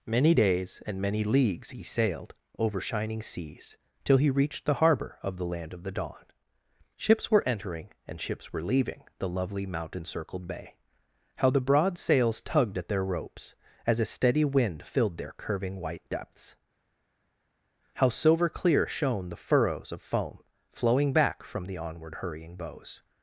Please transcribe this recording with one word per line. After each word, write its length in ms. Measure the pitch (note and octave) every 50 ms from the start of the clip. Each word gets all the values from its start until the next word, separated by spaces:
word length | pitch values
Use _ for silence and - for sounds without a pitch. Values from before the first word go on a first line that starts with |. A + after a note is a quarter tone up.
| _
Many 280 | - A2+ A#2+ C#3 D#3+
days 500 | E3+ C3 G#2+ G2 F2+ F2+ F#2 - - - -
and 160 | - F#2+ F#2+
many 240 | G2 G2+ G#2 A2 G#2+
leagues 460 | G#2 A#2 C#3 C3+ G#2+ F2 - - -
he 120 | - A2+ F2+
sailed, 500 | - - - A2+ G2+ E2 C#2+ E2+ - - _ _ _ _
over 220 | - A2+ G#2+ G2+ F#2+
shining 420 | - - A#2+ G#2+ G#2+ A2 A2 A2+
seas, 540 | A2 - - F#2 E2 D2+ - - - - - _ _ _ _ _ _
till 100 | - C3+
he 140 | C3 D3 C#3+
reached 340 | C3 C#3 C#3 D3 - - _
the 100 | - C#3
harbor 440 | - D#3+ E3 D3+ G#2+ - - - _
of 140 | - G2+ F#2
the 100 | F2+ F2+
Land 280 | F2 F2 E2+ E2 D#2+ F2
of 100 | F2 F2
the 80 | G2
Dawn. 320 | F#2+ G2 F2 D#2+ - - - _ _ _ _ _ _ _ _ _ _ _ - _ _
Ships 340 | _ - - A3 A3 - -
were 140 | A3 G3+ -
entering 440 | C3 A#2+ G2 - G2 E2+ D#2+ D#2+ G2+ - _ _
and 140 | - E2+ E2+
ships 320 | - - G#2+ - - - -
were 80 | E2
leaving 420 | E2 F#2 A#2+ C3+ B2 F#2+ - - - - _ _
the 80 | G2
lovely 380 | F2+ F2+ F#2 F#2 F#2+ G2+ G2 G2
mountain 400 | F#2+ F2+ E2 E2 D#2+ - F#2 D#2+
circled 420 | - - E2+ D#2 - - F#2 F2+
bay. 280 | E2+ E2+ D#2+ D#2+ - _ _ _ _ _ _ _ _ _ _ _ _ _
How 120 | - - C3
the 120 | C3 C#3
broad 360 | B2+ C3+ C#3 D3 E3+ G3 F3
sails 420 | - - - D#3 C3 B2 A2+ A2+ -
tugged 380 | _ - - D#3 B2 G#2+ G2
at 100 | F#2+ -
their 160 | - G#2 G2 F#2+
ropes 520 | F#2+ F#2 E2 C2 - _ - - - - _ _ - _ _ _
as 140 | - A2+ A#2
a 60 | A2+
steady 400 | - - - - B2 B2+ D3+ D3+
wind 380 | C#3 C3+ C#3 B2 G2+ E2 D#2+ -
filled 340 | - - C3+ A#2 G2+ E2+
their 160 | - D2 - -
curving 480 | - - - G#2 F#2+ F#2+ F#2 G2 F#2+
white 260 | E2 D#2+ E2+ E2+ _
depths! 480 | _ F#2 - - _ _ - - - - _ _ _ _ _ _ _ _ _ _ _ _ _ _ _ _ _ _ _ _ _ _ _ _ _ _ _ _
How 160 | - C3 C3
silver 400 | - - - D#3 E3 D#3+ F3 E3
clear 360 | - - - F3+ D#3 A2 E2+
shone 440 | - - - D#3 C3+ A#2 G2+ F#2 F2+
the 60 | G2
furrows 540 | - - - D3+ C#3 A#2 F#2 D#2 D#2 - -
of 100 | - F2
foam 380 | - - - A2 F#2 D2+ - - _ _ _ _ _ _
flowing 440 | _ - - A#2 A#2+ C#3 D3 C#3+ C3
back 280 | D#3 C#3+ F#2 - _
from 220 | - - - - F2
the 140 | F#2+ F#2+ E2
onward 380 | E2 D#2+ D#2+ E2 D#2+ D#2+ D#2
hurrying 380 | - - F2+ D#2 D#2+ E2 E2 F2
bows! 460 | F2+ F2 D#2 C#2+ - - - - - _ _ _ _